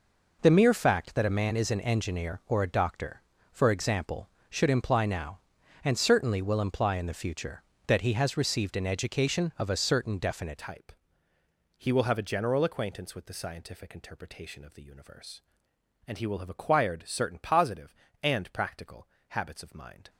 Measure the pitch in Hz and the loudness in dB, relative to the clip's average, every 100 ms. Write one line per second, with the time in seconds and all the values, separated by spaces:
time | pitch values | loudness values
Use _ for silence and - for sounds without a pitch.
0 | _ _ _ _ 165 170 240 233 131 90 | _ _ _ _ 6 8 8 6 2 2
1 | - - 104 101 107 113 113 101 123 113 | 0 0 2 2 2 0 0 0 2 0
2 | 104 90 85 90 - 110 95 101 87 - | 0 -2 -4 -6 -2 0 2 2 0 -2
3 | 78 - _ _ _ - 123 98 - 101 | -10 -10 _ _ _ 2 4 4 0 -2
4 | - - - _ _ - 156 127 - 120 | -2 -8 -8 _ _ 0 2 2 2 2
5 | 107 90 78 98 _ _ _ - 143 123 | 2 -2 -6 -12 _ _ _ -6 -2 0
6 | - 233 127 98 95 107 98 - 107 92 | 4 4 4 0 0 0 0 0 0 0
7 | 87 80 92 82 90 80 _ _ - 110 | -4 -4 -6 -6 -10 -12 _ _ 2 2
8 | 110 107 139 - 135 - 98 98 95 95 | 4 0 0 0 -2 0 -2 -2 -2 -2
9 | 123 - 135 - 175 - 98 98 - 135 | -2 -2 0 0 -2 -2 -2 0 2 0
10 | 113 101 90 - 85 73 - - - - | 0 -2 -4 -4 -8 -8 -12 -14 -20 -20
11 | _ _ _ _ _ _ _ _ 127 127 | _ _ _ _ _ _ _ _ 2 2
12 | 117 113 101 101 117 135 165 - 104 - | 2 0 0 -2 0 2 0 -2 -6 -6
13 | 90 92 - 92 90 85 - 90 - 85 | -12 -14 -14 -10 -10 -10 -14 -16 -14 -16
14 | - - - - 82 - 73 - 71 69 | -16 -16 -16 -14 -14 -14 -18 -20 -20 -20
15 | - - - - _ _ _ _ _ _ | -20 -20 -18 -20 _ _ _ _ _ _
16 | - 117 110 98 92 - - 151 107 82 | -12 -6 -4 -4 -6 -10 2 4 4 -2
17 | - - 101 85 - 165 156 82 71 _ | -8 -4 -4 -4 2 4 4 -2 -14 _
18 | _ _ 147 123 90 - 95 - 85 58 | _ _ 0 0 -2 -4 -4 -6 -18 -18
19 | - _ _ 113 82 76 78 76 65 50 | -20 _ _ -4 -4 -10 -16 -16 -18 -20
20 | - | -20